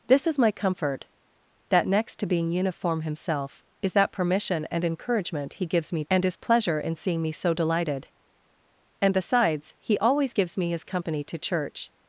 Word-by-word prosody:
This 270 +6 +6
is 310 -4 0
my 225 -4 +6
comfort, 180 -9 -2 0.6
that - - +5
next 205 +4 +1
to 205 - -1
being 170 -2 0
uniform 175 -2 -1
himself, 155 -2 -4 0.2
is 190 - 0
that 200 -1 +4
permission 180 -3 0
and 170 0 -1
encouragement 170 - -2
he 185 - -3
gives 170 -1 0
me 160 -2 -1
and 185 0 +4
his 185 -1 +1
pleasure 215 -10 +2
in 165 - -3
seeing 165 0 -2
me 160 0 -2
so 170 +2 +1
delighted 165 -4 -1 0.9
and 195 -1 +4
besides, 185 - +1
he 210 - +1
always 265 +4 +3
gives 195 -5 -1
me 170 -2 0
his 165 -1 -3
company 170 -5 -3
to 165 - -6
church. 160 -2 -2
175 Hz, 180 wpm, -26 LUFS, 160-195 Hz, 0.9 s, This